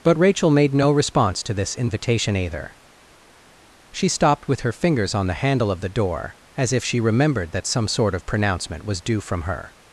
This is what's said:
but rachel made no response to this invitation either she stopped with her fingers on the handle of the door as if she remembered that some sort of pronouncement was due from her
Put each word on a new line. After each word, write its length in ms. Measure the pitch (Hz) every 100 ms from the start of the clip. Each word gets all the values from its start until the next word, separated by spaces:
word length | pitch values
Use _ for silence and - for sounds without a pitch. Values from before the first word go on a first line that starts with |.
but 160 | 165 160
rachel 320 | 185 190 170
made 240 | 147 147
no 180 | 139 143
response 520 | 147 - 151 107 -
to 100 | -
this 220 | 101 95
invitation 640 | - 120 104 - 117 - 98
either 400 | 87 78 - - - _ _ - - - - _ _ _ -
she 160 | - 190
stopped 400 | - 156 147 -
with 140 | 127
her 100 | 120
fingers 420 | - 175 139 98
on 140 | 104 95
the 140 | 80
handle 300 | 135 135 107
of 100 | 87
the 80 | 95
door 480 | 117 98 80 - - -
as 160 | - 127
if 140 | 123
she 140 | - 120
remembered 520 | 110 110 156 120 82
that 160 | 95 -
some 200 | 127 107
sort 280 | - 110
of 100 | 90
pronouncement 600 | - 107 104 90 - 80
was 160 | 104 95
due 200 | - 107
from 220 | - 87
her 300 | 80 78 - - -